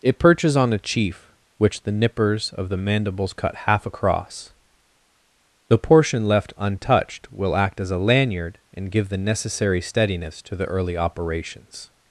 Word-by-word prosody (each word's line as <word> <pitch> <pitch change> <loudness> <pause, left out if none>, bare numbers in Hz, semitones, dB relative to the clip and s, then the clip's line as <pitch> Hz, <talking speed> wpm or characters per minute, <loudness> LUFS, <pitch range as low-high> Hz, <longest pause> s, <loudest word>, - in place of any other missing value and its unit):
It 130 - +2
perches 170 -4 +5
on 125 -4 +3
a 105 - -1
chief, 100 -4 -3 0.3
which 105 -1 +1
the 105 - -4
nippers 110 0 0
of 95 -2 -7
the 100 - -3
mandibles 100 -1 -2
cut - - -4
half - - +1
across. - - -3 1.2
The 115 - +7
portion 140 -4 +5
left 105 -3 +1
untouched 100 -1 -1
will 95 0 -3
act 100 0 0
as 95 -1 -5
a 90 - -1
lanyard 105 -4 +1
and 95 +1 -10
give 105 -2 0
the 100 - -4
necessary 105 -1 -1
steadiness 90 -4 -2
to - - -11
the - - -3
early 90 -2 -3
operations. 85 -1 -6
100 Hz, 160 wpm, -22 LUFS, 95-110 Hz, 1.2 s, The